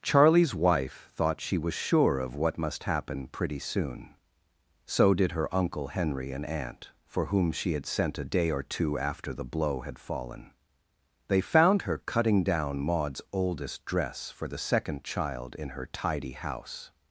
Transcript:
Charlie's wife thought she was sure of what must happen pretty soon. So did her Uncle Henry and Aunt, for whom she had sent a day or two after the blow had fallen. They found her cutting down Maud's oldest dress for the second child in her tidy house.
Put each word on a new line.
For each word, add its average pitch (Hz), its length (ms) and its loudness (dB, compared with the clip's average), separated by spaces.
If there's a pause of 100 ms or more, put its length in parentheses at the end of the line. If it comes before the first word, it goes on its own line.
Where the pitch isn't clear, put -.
Charlie's 156 520 6
wife 78 580 2
thought 80 280 0
she - 180 0
was 80 160 -2
sure 123 420 2
of 65 180 -2
what 80 220 0
must 78 280 -4
happen 69 420 -2
pretty 73 320 -4
soon. 65 560 -4 (720)
So 101 260 4
did 90 200 2
her 78 200 -2
Uncle 82 360 0
Henry 69 440 -2
and 69 140 -6
Aunt, 67 460 -6 (140)
for 85 220 -2
whom 92 240 2
she 82 220 -2
had 73 120 -2
sent 82 320 -2
a 73 80 -4
day 82 280 0
or 69 100 0
two 73 380 -2
after 71 340 -6
the 65 120 -6
blow 73 360 -2
had 65 180 -10
fallen. 60 540 -10 (760)
They 95 120 6
found 175 420 4
her 82 140 -2
cutting 107 460 2
down 76 360 0
Maud's 76 440 -2 (100)
oldest 87 520 -2
dress 80 440 -2
for - 180 -8
the 69 120 -6
second 82 440 -2
child 65 520 -4
in 73 160 -6
her 67 160 -8
tidy 76 440 -4
house. - 600 -8 (200)